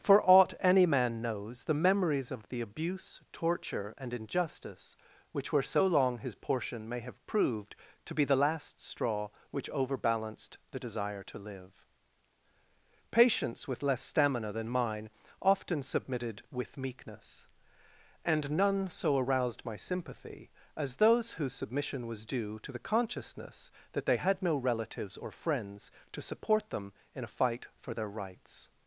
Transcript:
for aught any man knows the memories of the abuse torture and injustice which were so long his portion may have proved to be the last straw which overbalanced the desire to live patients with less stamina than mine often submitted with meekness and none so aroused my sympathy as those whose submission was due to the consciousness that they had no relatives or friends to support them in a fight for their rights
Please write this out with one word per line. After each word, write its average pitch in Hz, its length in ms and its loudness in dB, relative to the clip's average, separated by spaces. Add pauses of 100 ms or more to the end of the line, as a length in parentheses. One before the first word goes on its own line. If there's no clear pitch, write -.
for 202 260 6
aught 185 360 8
any 185 240 6
man 123 340 2
knows 113 440 -4
the 156 100 0
memories 165 560 2
of 117 180 -8
the 123 100 -4
abuse 156 640 -6 (100)
torture 131 680 -2
and 127 140 -4
injustice 117 840 -6 (340)
which - 220 -4
were 147 80 6
so 190 240 2
long 135 320 2
his 113 180 -6
portion 117 540 -4
may 120 100 -4
have 113 280 -12
proved 127 480 0 (300)
to 135 100 -8
be 143 100 4
the 135 100 4
last 147 460 0
straw 104 480 -2 (220)
which - 180 -4
overbalanced 120 880 -2 (140)
the 135 80 -8
desire 104 440 -6
to - 140 -12
live 98 460 -12 (1300)
patients 220 560 4
with 131 160 -4
less 139 200 2
stamina 127 520 2
than 113 160 -4
mine 110 400 -2 (320)
often 185 400 2
submitted 120 680 -2
with 123 280 -4
meekness - 680 -10 (760)
and 156 260 0
none 196 380 2
so 151 300 0
aroused 127 480 0
my 110 100 -4
sympathy - 720 -6 (300)
as 135 180 -4
those 226 360 4
whose 139 200 -2
submission 127 540 -4
was 110 180 -6
due 110 360 -2
to - 120 -10
the 120 80 -8
consciousness - 880 -4 (220)
that 139 140 -2
they 123 120 4
had 185 280 0
no 165 120 2
relatives 117 640 -2
or 113 140 -8
friends 104 580 -4 (220)
to 147 100 -8
support - 480 0
them 101 220 -4 (240)
in 127 80 -4
a - 100 -10
fight 123 400 0
for - 200 -8
their 110 140 -2
rights 101 600 -10 (180)